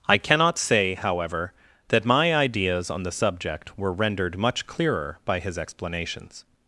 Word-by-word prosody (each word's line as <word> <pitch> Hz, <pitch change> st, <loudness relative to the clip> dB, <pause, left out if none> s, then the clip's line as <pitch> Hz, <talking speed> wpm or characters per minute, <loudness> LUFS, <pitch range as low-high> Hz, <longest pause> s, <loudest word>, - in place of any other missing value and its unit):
I -, -, +8 dB
cannot 165 Hz, +3 st, +4 dB
say, 95 Hz, -3 st, +3 dB
however, 90 Hz, -4 st, -3 dB, 0.4 s
that 115 Hz, -1 st, +3 dB
my 155 Hz, +7 st, +5 dB
ideas 100 Hz, -, +1 dB
on 90 Hz, -, -5 dB
the 90 Hz, -, -5 dB
subject 90 Hz, 0 st, -4 dB
were 95 Hz, -1 st, -3 dB
rendered 95 Hz, -3 st, -2 dB
much 120 Hz, +5 st, 0 dB
clearer -, -, -2 dB
by -, -, -1 dB
his -, -, -7 dB
explanations. 85 Hz, -1 st, -8 dB
95 Hz, 155 wpm, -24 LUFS, 90-120 Hz, 0.4 s, I